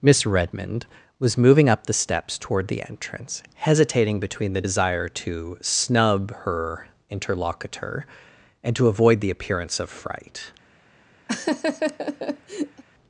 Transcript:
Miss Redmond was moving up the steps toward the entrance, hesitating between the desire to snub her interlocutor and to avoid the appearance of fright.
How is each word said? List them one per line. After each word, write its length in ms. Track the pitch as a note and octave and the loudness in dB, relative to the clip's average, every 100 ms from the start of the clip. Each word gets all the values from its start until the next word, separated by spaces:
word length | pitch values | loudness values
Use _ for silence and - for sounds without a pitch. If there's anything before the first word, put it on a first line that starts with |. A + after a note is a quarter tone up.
Miss 240 | C#3 C#3 | 6 4
Redmond 600 | A2 F#2+ F2 F#2+ F#2+ A2+ - - _ _ | 4 0 0 -4 -8 -8 -10 -20 _ _
was 180 | B2+ B2 | 0 6
moving 320 | B2 C#3+ C#3+ | 8 8 6
up 160 | G#2+ | 4
the 80 | - | 0
steps 460 | - - E2 - - | -4 -2 -4 -4 -12
toward 280 | - G2 G2 | -4 -4 -2
the 140 | - | -6
entrance, 640 | - A2 - - - - - _ | -8 -12 -12 -12 -12 -14 -14 _
hesitating 640 | D#3 D#3 D3+ B2+ G#2+ G#2 | 2 4 4 4 2 0
between 340 | F#2 - G#2 | -4 -4 -2
the 80 | F#2+ | -2
desire 500 | G2 G2 F#2 F2 F2 | -2 0 0 0 -4
to 480 | - - E2+ E2 F2 | -8 -8 -8 -10 -10
snub 720 | - - - A#2 A2+ G2 G2 - | -4 -4 2 4 4 2 -2 -6
her 440 | - E2+ E2 E2+ - _ _ | -6 -4 -4 -8 -14 _ _
interlocutor 1000 | G2+ - F2+ E2+ - - - - - - - - _ _ _ | -8 -4 -4 -4 -6 -12 -12 -10 -10 -12 -20 -20 _ _ _
and 120 | B2 | -6
to 120 | A2+ A#2+ | 2 2
avoid 340 | G2 A2+ A2+ | 4 4 4
the 100 | G2+ | 0
appearance 480 | - - F#2 E2+ - | -6 -4 -4 -4 -8
of 100 | E2+ | -8
fright. 600 | - - - - - - _ _ _ _ _ _ _ - G#3+ - D4 D#4+ C#4+ D#4 - - D4 - C#4+ _ G4 D4 - _ _ | -10 -12 -14 -14 -18 -18 _ _ _ _ _ _ _ -10 -6 -4 -2 -4 -2 -6 -4 -10 -8 -10 -10 _ -8 -8 -10 _ _